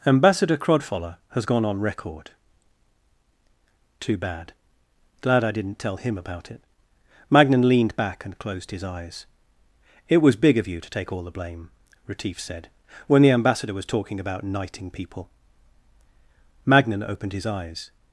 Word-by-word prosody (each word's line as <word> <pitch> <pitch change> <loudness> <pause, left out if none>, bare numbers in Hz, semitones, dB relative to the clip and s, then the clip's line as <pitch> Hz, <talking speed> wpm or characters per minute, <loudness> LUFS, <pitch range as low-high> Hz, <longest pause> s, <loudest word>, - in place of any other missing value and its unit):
Ambassador 170 +5 +5
Crodfoller 100 - -1 0.2
has 120 -4 -3
gone 115 0 0
on 100 -1 -3
record..." 105 -4 -7 1.7
"Too 110 - -3
bad. 90 -3 -9 0.7
Glad 125 -1 +3
I 110 - 0
didn't 105 -2 -7
tell 95 - -6
him 115 0 -5
about 90 -1 -12
it." - - -17 0.7
Magnan 135 -4 +7
leaned 120 -3 +3
back 100 -3 -5
and 95 -3 -14
closed 95 -4 -9
his 100 -1 -9
eyes. 85 -2 -11 0.8
"It 170 - +5
was 140 -6 +6
big 150 -6 +5
of 110 - -1
you 85 -2 -7
to - - -16
take - - -7
all 90 -2 -8
the... 90 - -14
blame," 85 -2 -12 0.4
Retief - - -8
said, - - -11 0.4
"when 140 -1 +8
the 140 -2 +8
Ambassador 120 -3 +1
was 95 0 -8
talking 100 -2 -5
about 95 0 -8
knighting 95 -1 -8
people." 95 -1 -13 1.3
Magnan 125 -7 +5
opened 100 -1 -8
his 100 +2 -7
eyes. 85 -6 -8
100 Hz, 150 wpm, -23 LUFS, 95-125 Hz, 1.7 s, when